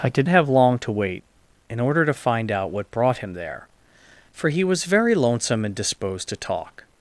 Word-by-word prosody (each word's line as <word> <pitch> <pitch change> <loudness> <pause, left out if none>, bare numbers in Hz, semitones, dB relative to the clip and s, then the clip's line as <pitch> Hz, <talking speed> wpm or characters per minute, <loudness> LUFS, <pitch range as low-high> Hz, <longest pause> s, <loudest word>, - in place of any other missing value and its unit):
I 135 - +2
did 135 +5 0
have 175 -4 +5
long 125 -2 +5
to 115 - -6
wait 100 -4 -4 0.4
in 115 +1 -7
order 150 +6 +3
to 150 - +2
find 115 -3 -2
out 95 -2 -3
what 105 0 -7
brought 125 +2 +1
him 95 -4 -10
there, 85 -1 -11 0.7
for 160 - -1
he 180 +5 0
was 185 -1 0
very 220 +5 +4
lonesome 120 - +1
and 100 -2 -5
disposed 95 -2 -4
to - - -6
talk. - - -8
120 Hz, 205 wpm, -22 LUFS, 105-150 Hz, 0.7 s, have